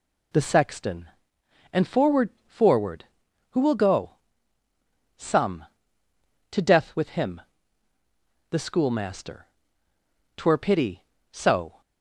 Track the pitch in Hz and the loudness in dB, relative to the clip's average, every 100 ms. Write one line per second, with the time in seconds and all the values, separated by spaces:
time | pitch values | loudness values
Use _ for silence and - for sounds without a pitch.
0 | _ _ _ 156 - 170 139 - 107 85 | _ _ _ -2 2 0 0 -6 -10 -10
1 | 85 _ _ _ _ _ _ 180 180 247 | -14 _ _ _ _ _ _ -4 0 2
2 | 294 285 226 _ _ - 220 120 101 82 | 2 2 -2 _ _ 2 4 4 0 -10
3 | - _ _ _ _ 254 294 233 202 151 | -20 _ _ _ _ -2 0 2 2 2
4 | 87 _ _ _ _ _ _ _ _ _ | -2 _ _ _ _ _ _ _ _ _
5 | _ _ - 180 113 87 - _ _ _ | _ _ -2 -2 -2 -8 -16 _ _ _
6 | _ _ _ _ _ - 165 170 - - | _ _ _ _ _ -4 4 4 2 -8
7 | 156 - 117 87 _ _ _ _ _ _ | -6 -6 -6 -8 _ _ _ _ _ _
8 | _ _ _ _ _ 165 - 180 139 117 | _ _ _ _ _ -8 -4 -2 -2 -2
9 | 98 95 - - _ _ _ _ _ _ | -6 -10 -16 -18 _ _ _ _ _ _
10 | _ _ _ - 165 151 - 185 113 87 | _ _ _ -4 0 0 0 0 0 -6
11 | _ _ _ - 190 98 82 _ _ _ | _ _ _ -2 0 0 -4 _ _ _